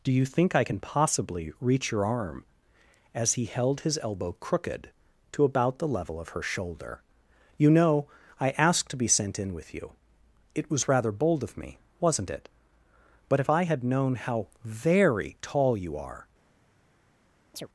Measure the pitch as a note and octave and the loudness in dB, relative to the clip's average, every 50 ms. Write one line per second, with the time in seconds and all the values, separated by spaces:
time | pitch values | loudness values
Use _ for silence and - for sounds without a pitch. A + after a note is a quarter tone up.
0 | _ C3+ B2+ C3 C3 C3 - - F3 F#3 - C#3+ A#2+ - G#2 G2 - - - D3 | _ 2 2 2 2 0 2 2 2 4 2 0 0 0 -4 -8 -8 -4 0 2
1 | D#3 D#3 - - G#2+ - F2+ F2 D#2+ D#2 - _ C3 B2 C3 C3+ - - A#2+ G#2 | 2 2 2 -2 -4 -4 -6 -8 -8 -8 -10 _ 0 2 2 2 0 -2 -2 -2
2 | G2 G#2 B2 B2 G#2 E2 C#2 B1+ - _ _ _ _ _ _ _ _ _ _ _ | 0 0 -2 -2 -4 -6 -8 -12 -16 _ _ _ _ _ _ _ _ _ _ _
3 | _ _ _ A#2 A#2 A2+ - B2+ A#2+ - - C3 A#2+ C3 C#3+ C#3 - D#3+ D3 D3+ | _ _ _ -2 -2 0 0 -2 -4 -4 -2 -2 0 0 0 0 -2 -4 -4 -4
4 | C#3 A2 G#2 F2+ F#2 F2 F2 _ - - F#3 E3+ - - - - - - _ _ | -6 -6 -6 -6 -6 -8 -8 _ -4 -4 -4 -2 -2 -6 -10 -10 -12 -18 _ _
5 | _ _ _ _ _ _ - - D3 C3+ C3+ B2+ A#2+ B2+ B2+ - E3 D3+ B2 F#2 | _ _ _ _ _ _ 0 2 2 2 4 2 0 0 0 -2 -4 -2 -2 -4
6 | F2+ - D#2+ D#2+ E2 - - F2 D#2 - - - F#2+ F2 E2+ D#2+ C#2+ A#1+ A#1+ - | -4 -6 -10 -10 -12 -8 -8 -8 -6 -6 -6 -6 -6 -8 -10 -10 -12 -14 -14 -16
7 | _ _ _ _ _ _ _ _ _ _ _ - D3 D3 D#3 E3 E3+ E3 D3 D3 | _ _ _ _ _ _ _ _ _ _ _ 4 6 8 8 8 6 6 4 2
8 | C#3+ _ - - - - - - C3+ C3 - - D3+ E3+ E3+ - - - - B2+ | 0 _ -18 -20 -20 -20 -8 -2 -2 -2 2 4 4 4 4 2 -2 -6 -4 -4
9 | A#2+ G#2 - - G#2+ G2 F#2+ - G2 G2 F2+ D#2+ - - - - - - - _ | 2 2 2 2 0 -2 -4 -4 -6 -6 -6 -8 -10 -10 -12 -12 -12 -12 -16 _
10 | _ _ _ _ _ _ _ _ _ _ _ - D#3 - D#3 C3 - - C3+ B2+ | _ _ _ _ _ _ _ _ _ _ _ -8 -4 -2 -2 -2 2 2 2 2
11 | A2+ A2+ G#2 G#2+ D3 E3 E3 C#3+ A#2+ - - - - C#2 - - _ _ _ _ | 2 0 -2 0 0 0 2 0 -4 -8 -8 -12 -12 -12 -16 -20 _ _ _ _
12 | F3 E3+ D3+ - F#2+ D#2+ C#2+ - _ - _ _ _ _ _ _ _ _ _ _ | 0 0 0 0 -4 -6 -8 -10 _ -20 _ _ _ _ _ _ _ _ _ _
13 | _ _ _ _ _ _ C#3 C3+ C3 - D3+ E3 F#3 E3 D#3+ C3 A#2+ B2 C3 C3+ | _ _ _ _ _ _ 0 2 4 2 2 2 2 0 -2 0 0 0 0 2
14 | C3+ C3 B2+ A2 - - A#2+ A2+ G2+ - _ _ - A2 A2 A2 - D#3+ F3 G3 | 2 0 -2 -2 -4 -4 -4 -4 -6 -8 _ _ -14 -14 -12 -2 0 2 4 6
15 | G3+ E3 A#2 G2 D2 C#2 - _ - - - D3 C3+ C3 A#2+ G2+ F2+ E2 C#2+ D2 | 6 4 4 2 -2 -6 -8 _ -16 -4 0 2 2 2 2 0 -4 -6 -6 -8
16 | C#2+ B1+ A#1 - - _ _ _ _ _ _ _ _ _ _ _ _ _ _ _ | -8 -10 -12 -16 -18 _ _ _ _ _ _ _ _ _ _ _ _ _ _ _
17 | _ _ _ _ _ _ _ _ _ _ _ - E3 - | _ _ _ _ _ _ _ _ _ _ _ -16 -14 -14